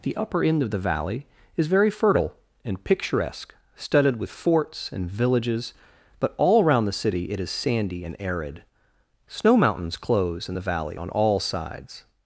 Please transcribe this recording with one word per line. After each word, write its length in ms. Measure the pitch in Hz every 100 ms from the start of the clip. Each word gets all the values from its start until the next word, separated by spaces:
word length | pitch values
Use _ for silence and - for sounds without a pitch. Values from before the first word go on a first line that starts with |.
The 120 | 143
upper 280 | - 214 175
end 200 | 156 160
of 80 | 117
the 80 | 101
valley 480 | 92 78 80 120 - _ - -
is 100 | 156
very 220 | 190 214
fertile 460 | 208 214 131 78 - _ _
and 200 | 120 95
picturesque, 680 | - - - 120 80 - - _ _
studded 420 | - - 147 139 117
with 120 | 107
forts 640 | - - 165 147 - -
and 180 | 98 90
villages, 640 | 101 123 127 117 113 120 - - _ _ _
but 160 | - -
all 260 | 156 220
around 220 | 160 127
the 60 | 104
city 400 | 95 113 87 90
it 80 | 98
is 100 | 92
sandy 540 | - 131 117 98 90
and 120 | 87 80
arid. 440 | 98 90 76 76 _ _ _ _ _ _ _
Snow 300 | - 214 247
mountains 400 | 127 90 85 -
close 520 | - 110 90 85 -
in 60 |
the 60 | 92
valley 380 | 95 85 78
on 140 | 90 87
all 300 | - 110 98
sides. 680 | - 87 80 - - - _ _